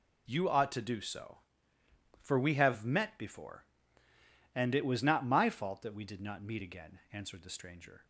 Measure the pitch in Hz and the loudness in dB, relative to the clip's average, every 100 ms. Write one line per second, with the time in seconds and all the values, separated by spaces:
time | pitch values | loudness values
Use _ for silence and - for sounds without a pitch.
0 | _ _ - 139 185 143 139 127 107 113 | _ _ -4 0 4 4 4 0 -4 -4
1 | - - - - _ _ _ _ _ _ | -4 -10 -12 -18 _ _ _ _ _ _
2 | _ - - 135 143 143 139 113 110 156 | _ -20 0 2 2 6 4 4 0 0
3 | 220 - 101 - 78 82 _ _ _ _ | 0 -6 -12 -10 -14 -16 _ _ _ _
4 | _ _ - _ _ 127 123 135 139 120 | _ _ -20 _ _ 0 2 2 2 4
5 | 139 156 127 139 226 - 101 98 110 101 | 4 4 4 4 4 0 -6 -6 -8 -8
6 | 101 98 101 95 104 110 92 90 80 92 | -8 -8 -8 -8 -6 -6 -8 -12 -16 -20
7 | _ 101 98 95 90 - 90 87 85 87 | _ -10 -10 -12 -12 -12 -12 -16 -18 -20